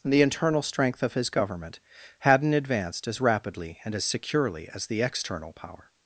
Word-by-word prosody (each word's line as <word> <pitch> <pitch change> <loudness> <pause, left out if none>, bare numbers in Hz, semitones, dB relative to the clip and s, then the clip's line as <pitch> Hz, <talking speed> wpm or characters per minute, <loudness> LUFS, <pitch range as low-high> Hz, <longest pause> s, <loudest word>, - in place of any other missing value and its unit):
And 135 - -2
the 140 +1 +7
internal 150 +2 +3
strength 135 -2 -1
of 120 -3 -1
his 125 -2 0
government 85 -4 -3 0.4
hadn't 140 +3 +5
advanced 125 -11 -1
as 115 +1 -5
rapidly 100 -8 -1
and 110 - -6
as 105 -3 -2
securely 110 - -1
as 100 -2 -6
the 115 -1 -2
external 90 - -3
power. - - -18
120 Hz, 180 wpm, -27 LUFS, 95-140 Hz, 0.4 s, the